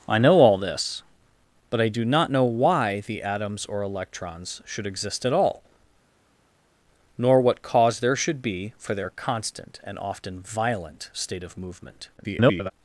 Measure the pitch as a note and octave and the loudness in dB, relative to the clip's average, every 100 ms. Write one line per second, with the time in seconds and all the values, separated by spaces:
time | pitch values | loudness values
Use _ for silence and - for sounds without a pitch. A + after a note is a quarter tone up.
0 | - A2 B2+ F3+ A#2+ G2 F#2+ C#2+ - - | 0 4 6 8 8 6 -2 -4 -8 -10
1 | _ _ _ _ _ _ _ A#2 A2+ A2 | _ _ _ _ _ _ _ 0 0 0
2 | A2+ D3 E3+ C3+ B2 A#2 C#3+ F3 A2 G2+ | 0 2 2 2 2 2 2 2 0 -2
3 | G2+ G#2+ G2+ G#2 G#2 G#2 - G#2 G2+ G2 | -6 -6 -4 -4 -4 -8 -8 -6 -4 -6
4 | F#2+ - F2 E2+ F2+ - - - G2+ F#2+ | -10 -10 -12 -12 -14 -14 -12 -10 -8 -8
5 | G2+ - B2+ D#3+ E3 - _ _ _ _ | -8 -4 -2 0 0 -2 _ _ _ _
6 | _ _ _ _ _ _ _ _ _ _ | _ _ _ _ _ _ _ _ _ _
7 | _ - B2 C3 B2 - - B2+ A#2 A#2 | _ 0 4 6 4 0 0 4 4 2
8 | B2 C3 - D3 B2 F2+ G#2 _ - G2+ | -2 0 -2 -4 -4 -6 -8 _ -8 -6
9 | F#2 - - A#2 - - - - - G2+ | -6 -6 -4 -4 -6 -12 -18 -18 -14 -10
10 | G2 G2 G2 F2+ F#2 A2+ A#2 G#2+ D#2+ D#2 | -8 -8 -10 -12 -8 -4 -2 -2 -8 -16
11 | - - - F#2 F2 - F#2 F2 C2 - | -16 -12 -8 -8 -10 -12 -12 -14 -20 -20
12 | - - - G2 B2 F2 F#2+ _ | -20 -12 -8 2 2 2 -6 _